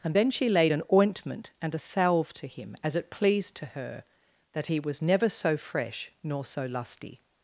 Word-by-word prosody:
And 165 -2 -3
then 220 +6 +5
she 255 -1 +1
laid 165 -6 +6
an 150 +1 +1
ointment 200 +2 +3
and 160 -1 -4
a - - -2
salve 170 -2 +2
to 140 - -8
him 130 - -13
as 155 +1 -2
it 170 - -3
pleased 200 -1 +2
to 150 - -6
her, 115 - -10 0.5
that 150 -1 -4
he 160 -2 0
was 150 0 -4
never 195 +7 +4
so 160 -6 +1
fresh 115 -6 -5
nor 140 -3 -4
so 140 0 -2
lusty. 125 -2 -7
160 Hz, 200 wpm, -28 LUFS, 150-195 Hz, 0.5 s, laid